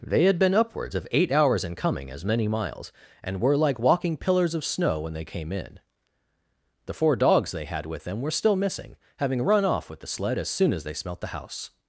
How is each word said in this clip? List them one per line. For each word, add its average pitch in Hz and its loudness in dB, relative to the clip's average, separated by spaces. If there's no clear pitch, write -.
They 117 2
had 185 4
been 185 4
upwards 208 -2
of 90 -2
eight 147 2
hours 135 4
in 85 -4
coming 73 -2
as 71 -10
many 110 2
miles, 107 -4
and 95 -4
were 131 4
like 143 2
walking 156 2
pillars 180 2
of 156 -2
snow 104 0
when 80 -4
they 80 -4
came 80 -6
in. 92 -6
The 87 -6
four 156 4
dogs 123 4
they 78 -4
had 76 -6
with 80 -6
them 101 -4
were 147 -4
still 214 2
missing, 185 -4
having 131 0
run 196 2
off 117 0
with 76 -12
the - -14
sled 107 -2
as - -4
soon 180 2
as 80 -2
they 76 -6
smelt 87 -6
the - -6
house. - -10